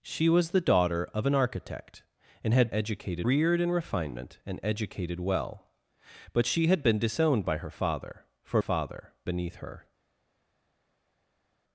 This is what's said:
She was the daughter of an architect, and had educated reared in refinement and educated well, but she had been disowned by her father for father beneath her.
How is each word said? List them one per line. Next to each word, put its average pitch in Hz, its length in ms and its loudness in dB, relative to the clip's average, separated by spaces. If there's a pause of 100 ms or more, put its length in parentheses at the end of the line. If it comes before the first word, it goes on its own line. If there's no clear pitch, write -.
She - 260 0
was 170 200 4
the 185 120 2
daughter 87 520 2
of 107 140 -2
an 143 80 2
architect, - 680 -4 (400)
and 113 120 2
had 123 160 4
educated 104 560 -2
reared 160 360 2
in 175 120 0
refinement 80 720 -4
and 98 160 -6
educated 98 560 -4
well, 90 540 -4 (600)
but 120 140 2
she 165 220 0
had 165 160 2
been 110 160 4
disowned 113 460 0
by 80 120 0
her 78 140 -6
father - 560 -4 (160)
for - 180 0
father - 640 -4
beneath 87 340 -4
her. - 300 -14 (1900)